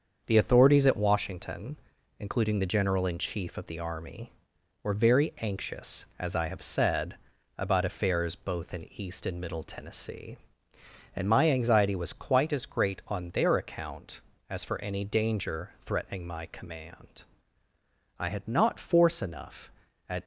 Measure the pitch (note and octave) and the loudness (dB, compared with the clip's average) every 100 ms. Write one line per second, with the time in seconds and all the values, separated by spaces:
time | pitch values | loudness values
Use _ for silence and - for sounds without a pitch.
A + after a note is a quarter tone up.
0 | _ _ - G#2+ G#2+ B2 C3+ C#3+ C3+ - | _ _ 4 4 6 8 8 8 4 4
1 | G#2 G#2 - F2+ - F2+ A2 D3+ _ _ | 2 2 0 -8 -8 -8 -8 -12 _ _
2 | _ _ G#2+ - A2 G#2 F#2+ G#2+ G2 F#2+ | _ _ -4 0 2 2 2 2 2 2
3 | F#2 F2 - G#2 F2+ - F2+ E2 E2 D#2+ | 0 -2 -4 -6 -6 -8 -8 -6 -6 -6
4 | E2 - A2+ _ _ _ _ _ G#2 G#2 | -8 -12 -14 _ _ _ _ _ -2 4
5 | A2+ B2+ D#3 - A2 G2 - - - - | 6 6 2 -2 -4 -4 -6 -6 -2 -4
6 | - - F2+ F2+ E2 E2 - - A2 D#2 | -6 -6 -2 0 -2 -2 0 2 2 0
7 | E2 - _ _ _ - G2 F#2+ F2+ - | -4 -10 _ _ _ -8 0 2 0 0
8 | G2 F2 E2+ - - F2 E2 F2 F2 - | 0 0 0 -4 -4 -4 -4 -10 -10 -10
9 | F#2+ - G2+ F2 F2 E2+ D2+ - D#2 - | -4 -2 -2 -6 -6 -6 -6 -10 -6 -4
10 | - - - B2+ - _ _ _ - - | -4 -6 -12 -16 -20 _ _ _ -20 -20
11 | - - F#2+ A2+ D#3 C3 A#2 A2 G2+ F#2+ | -10 -4 2 4 4 2 4 4 4 0
12 | E2+ - - C3 D3+ C#3 - - G2+ F#2+ | -2 -4 2 2 2 -4 -4 0 0 -2
13 | - G2 F2 G2 F3 A2+ - - D#2+ D2 | -6 -6 -4 -2 0 0 -2 -10 -8 -10
14 | - - _ _ _ F#2+ - F#2+ G#2 G2 | -12 -16 _ _ _ -4 -4 -4 -4 -4
15 | G2+ A2 A2 G#2+ F#2 D#2+ F2 - - G2 | -2 0 0 -2 -2 -6 -8 -16 -4 -4
16 | - G2 F2 E2 E2 - F2 E2 D#2+ - | -4 -10 -8 -8 -10 -12 -12 -10 -12 -16
17 | - - - _ _ _ _ _ _ _ | -18 -20 -20 _ _ _ _ _ _ _
18 | _ _ F2 G2+ - B2+ A3 - - E3+ | _ _ -6 -4 -4 0 0 -2 2 6
19 | E3+ - F#2 D#2 C#2 - - - _ _ | 6 4 -2 -8 -14 -16 -20 -20 _ _
20 | - F2+ | -8 -6